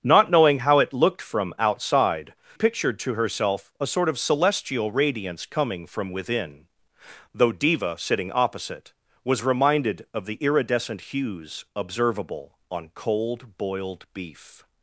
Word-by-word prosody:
Not 215 -3 +7
knowing 155 -5 +7
how 145 +3 +6
it - - +2
looked 130 +8 +2
from - - -3
outside, - - +1 0.2
pictured 230 - 0
to 125 - -3
herself 105 -3 -2
a 140 - -1
sort 180 -2 +1
of 145 -6 -1
celestial 145 - +1
radiance 115 - -1
coming 85 -3 -3
from 95 -2 -6
within, 90 -6 -5 0.7
though 120 -2 +4
Diva, 145 - +1
sitting - - -1
opposite, - - -2 0.3
was 130 -3 0
reminded 130 -2 +2
of - - -5
the 110 0 -6
iridescent 120 -7 0
hues 100 - -7
observable 100 -5 -3
on 85 -3 -8
cold 115 -1 -4
boiled 95 -2 -6
beef. 85 -7 -13
115 Hz, 135 wpm, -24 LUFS, 95-140 Hz, 0.7 s, Not